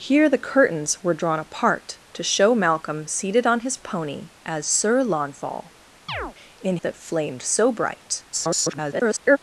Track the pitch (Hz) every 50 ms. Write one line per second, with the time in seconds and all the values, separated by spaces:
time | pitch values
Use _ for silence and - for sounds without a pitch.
0 | - - 269 294 311 302 269 240 - - - 269 269 - 165 156 151 147 - -
1 | - 175 170 156 185 165 156 156 156 - - - - 220 170 165 - - - -
2 | - - - - - - - - 196 220 254 226 185 165 160 156 - - 151 151
3 | 156 151 - - - 190 196 247 240 233 233 240 226 262 - - - - - 175
4 | 160 147 139 - - 165 - - - - 160 151 151 - - - - 208 233 262
5 | 262 226 170 151 147 139 143 - - 135 - - - 165 - - - - - -
6 | - - - 587 403 302 - - - - - - - 190 185 165 - 165 - -
7 | - - 165 160 151 151 131 123 - - - - 220 262 233 208 156 - - -
8 | - - - - - - - - - 160 175 - - 165 - 147 151 147 143 160
9 | 240 220 208 - - - 285 277